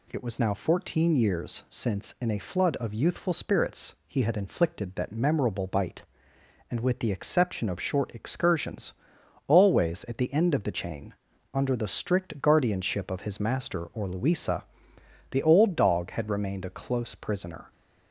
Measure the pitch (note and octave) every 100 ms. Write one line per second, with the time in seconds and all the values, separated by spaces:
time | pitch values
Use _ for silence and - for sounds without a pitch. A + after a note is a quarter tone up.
0 | _ A2+ B2 - A2+ G2+ - F3 - D#3
1 | E3+ D3 A2 F2 D#2+ - - - B2 G2+
2 | - - A#2 G#2 - F3+ F#3 - A2 G#2+
3 | D#3+ - - - - G2+ G2 - - -
4 | _ C3+ A2 G#2 F#2+ - E3+ - F#2 F#2
5 | - A2+ C#3 D#3+ B2 G2 F#2+ G2 F2+ -
6 | - _ _ _ - _ _ A2+ B2 B2
7 | A2+ F#2 - - F3+ - G#2 F2+ - C#3+
8 | - - - - E3+ E3 - - - -
9 | _ _ _ - - E3 G3+ B2 E2 E2+
10 | - - B2+ C#3+ F3 C#3 G2+ - F2 D2
11 | G#2+ - _ _ _ C3+ C3+ A#2+ G#2+ -
12 | - F3+ - C#3 D3 D#3 B2 F#2+ - -
13 | - F#2+ G#2+ G2+ G#2 C3 - E2+ E2+ A#2
14 | G2 F#2 B2 F3 - E2 - _ - -
15 | - - - C3+ D#3 F3 A3 D#3 G#2 F2
16 | F2 - G#2+ G2+ G2 G2 F#2 - - B2
17 | A#2 - - G2+ - E2 - _ _ _
18 | _